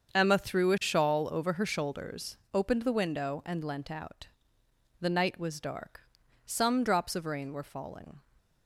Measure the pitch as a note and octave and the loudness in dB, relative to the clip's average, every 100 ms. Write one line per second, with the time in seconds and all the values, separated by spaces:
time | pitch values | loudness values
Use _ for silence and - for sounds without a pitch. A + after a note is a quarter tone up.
0 | _ F#3+ G3 G3 - F#3 F3+ G3 - F3 | _ 4 6 4 2 2 2 2 2 4
1 | D3+ D3+ D#3 D#3+ E3 E3+ G#3 - D3 - | 4 4 0 -2 -2 -2 -2 -2 -2 -4
2 | - - - - _ G3 G3 A#3+ A#3+ A3 | -10 -10 -12 -14 _ -2 2 2 2 2
3 | F3 C#3+ C#3 C#3 - F3 D3+ C#3+ C#3 D#3 | 0 0 -2 -4 -4 -4 -4 -6 -6 -8
4 | - - - _ _ _ _ _ _ _ | -10 -14 -20 _ _ _ _ _ _ _
5 | F3 F3 F#3 - E3+ D3+ C#3 C3 - - | 0 2 2 0 -6 -6 -8 -8 -12 -18
6 | _ _ _ _ - - A#3 B3+ A3 F3+ | _ _ _ _ -8 2 2 4 4 2
7 | - F#3 D#3+ C#3+ C#3 C#3+ C#3+ C#3 - - | 2 -6 -4 -6 -6 -10 -10 -10 -10 -12
8 | - C#3+ _ _ _ _ | -16 -20 _ _ _ _